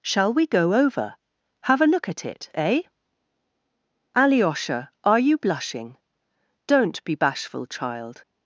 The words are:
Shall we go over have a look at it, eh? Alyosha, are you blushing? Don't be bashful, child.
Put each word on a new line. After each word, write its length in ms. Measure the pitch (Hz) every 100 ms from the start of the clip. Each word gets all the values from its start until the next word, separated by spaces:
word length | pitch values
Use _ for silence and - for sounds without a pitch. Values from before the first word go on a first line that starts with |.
Shall 320 | - 202 196
we 120 | 254 320
go 260 | 190 170
over 420 | 214 277 - 104 - _ _ _ _
have 160 | - 262
a 40 |
look 240 | 311 349 -
at 160 | -
it, 240 | - - -
eh? 260 | - 156 269 - _ _ _ _ _ _ _ _ _ _ _ _
Alyosha, 720 | 247 277 269 180 - - 123 143 _
are 160 | 208 220
you 180 | 262 311
blushing? 580 | 196 143 - 123 117 135 _ _ _ _ _ _
Don't 380 | - 277 208 -
be 100 | -
bashful, 540 | 151 143 - - 127 123
child. 560 | - 127 120 117 123 _ _